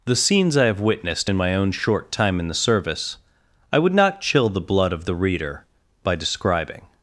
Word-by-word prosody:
the 125 - +1
scenes 165 +5 +4
I 135 - +6
have 110 -3 0
witnessed 105 -4 -1
in 100 - 0
my 90 0 0
own 95 0 0
short - - -2
time 100 -4 0
in 85 - -4
the 80 - -7
service, 80 -1 -1 0.6
I - - +5
would 185 +4 +2
not 195 -1 +4
chill 145 - +2
the 95 -1 -4
blood 95 +2 0
of 85 -1 -7
the 95 - -3
reader 85 -6 -3 0.4
by - - +1
describing. - - -2
95 Hz, 205 wpm, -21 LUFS, 90-130 Hz, 0.6 s, I